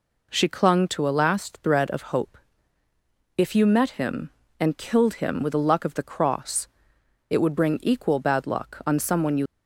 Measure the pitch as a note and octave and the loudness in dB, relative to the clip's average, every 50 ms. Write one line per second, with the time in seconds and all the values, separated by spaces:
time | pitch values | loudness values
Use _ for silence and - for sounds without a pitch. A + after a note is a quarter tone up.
0 | _ _ _ _ _ _ - - - F3 - - - F#3 F3+ F3+ F#3 F3 - - | _ _ _ _ _ _ -2 -2 -2 -2 0 2 4 4 4 4 2 0 -2 -2
1 | D3 C#3+ C#3 D3 D3+ D#3+ F#3+ G3+ - - - - - D#3+ D3 C#3+ C#3 - - - | -2 0 2 2 2 2 0 -2 -6 -12 -18 -6 0 2 2 2 2 0 -4 -8
2 | - - - C3 - _ _ - _ _ _ _ _ _ _ _ _ _ _ _ | -6 -4 -4 -4 -4 _ _ -20 _ _ _ _ _ _ _ _ _ _ _ _
3 | _ _ _ _ _ _ _ - F3+ - - G#3+ G#3+ G#3 G#3 A3+ C4 C4 - - | _ _ _ _ _ _ _ -2 -2 2 2 2 4 4 4 4 2 0 -2 -4
4 | C3 A2+ - - - - _ _ _ _ _ _ D#3+ D#3+ D3+ - - - - A#3 | -4 -4 -4 -6 -10 -12 _ _ _ _ _ _ -2 -2 -2 -4 -8 0 2 2
5 | A#3 A3+ - - - - - - C3+ D3+ D3 D3+ D3 D3+ D#3+ E3+ - E3 - - | 2 2 0 -2 -6 -6 -4 -4 -4 -2 -2 0 2 2 2 2 0 -6 -6 -6
6 | - - - - E3 C#3+ - - - - - - - _ _ _ _ _ _ _ | -8 -8 -4 0 0 0 0 -2 -6 -8 -8 -8 -8 _ _ _ _ _ _ _
7 | _ _ _ _ _ _ - - E3 D#3+ D3 D#3 D#3+ D#3 D#3 - - - B3+ - | _ _ _ _ _ _ 0 0 0 0 2 0 0 0 0 -2 0 -2 -2 0
8 | - - D3 C#3 C#3 C#3+ C#3 C3+ - - A#2 - - _ - - - D#3 D3+ D3 | 0 -2 -2 0 0 0 -2 -2 -2 -4 -6 -6 -6 _ -16 -8 -2 -2 -2 -2
9 | - - F3 E3+ D#3+ D3+ D3 C#3+ C#3 - _ _ _ | 0 0 0 0 0 0 0 -2 -2 -4 _ _ _